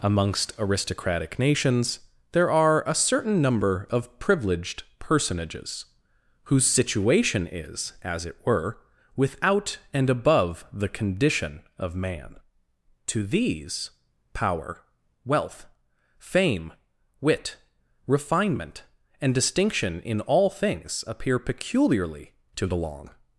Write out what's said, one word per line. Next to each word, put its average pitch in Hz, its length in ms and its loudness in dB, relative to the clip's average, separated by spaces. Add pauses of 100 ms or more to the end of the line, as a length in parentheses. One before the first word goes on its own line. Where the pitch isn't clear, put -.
Amongst 101 540 2
aristocratic 95 800 -2
nations 127 600 2 (320)
there 170 180 4
are 156 400 4
a 156 60 0
certain 233 440 2
number 101 520 2
of 120 260 -4
privileged 95 680 0 (160)
personages, - 880 -2 (580)
whose 135 220 4
situation 120 800 2
is, 82 460 -10 (100)
as 85 200 -4
it 82 120 -10 (100)
were, 101 320 0 (380)
without 190 640 0 (140)
and 135 160 2
above 123 640 2
the 101 160 -2
condition 98 760 -2 (140)
of 87 180 -6
man; 90 420 -8 (680)
to 104 180 -4
these, 107 640 -4 (420)
power, 87 540 -4 (400)
wealth, 120 400 -2 (520)
fame, 107 540 0 (480)
wit, - 380 -2 (480)
refinement, 143 800 0 (360)
and 131 140 2
distinction 123 680 0
in 107 220 -4
all 180 260 4
things - 600 -4
appear 127 300 -2
peculiarly 107 960 0 (240)
to 104 100 -2
belong. 78 440 -4 (280)